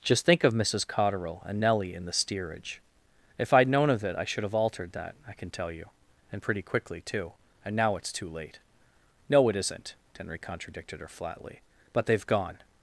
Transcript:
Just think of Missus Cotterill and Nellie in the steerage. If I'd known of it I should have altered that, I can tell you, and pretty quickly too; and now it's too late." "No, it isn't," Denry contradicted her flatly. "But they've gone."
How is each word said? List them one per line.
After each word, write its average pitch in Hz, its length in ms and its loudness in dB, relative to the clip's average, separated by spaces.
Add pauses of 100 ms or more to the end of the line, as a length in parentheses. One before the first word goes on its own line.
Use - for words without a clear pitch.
Just - 220 2
think 170 180 6
of 127 100 6
Missus 107 300 0
Cotterill 95 640 -2
and 104 140 -2
Nellie 107 340 2
in 90 120 -10
the 87 80 -8
steerage. - 680 -4 (580)
If - 140 0
I'd 127 160 8
known 143 220 4
of 110 140 2
it 90 140 -2
I 85 60 -4
should - 200 -4
have 101 120 -4
altered 110 380 0
that, 85 220 -10 (120)
I 101 60 -14
can - 160 -12
tell 87 220 -6
you, 82 140 -12 (460)
and 104 100 -8
pretty 101 200 -2
quickly 90 440 -6
too; 92 280 -6 (320)
and 104 100 -4
now 110 220 2
it's - 160 -10
too 90 160 -8
late." 80 320 -12 (680)
"No, 139 220 6
it 98 80 0
isn't," - 380 -6 (220)
Denry 82 220 -10
contradicted - 600 -12
her 78 80 -12
flatly. - 500 -12 (320)
"But 117 140 0
they've 110 200 2
gone." 92 340 0 (240)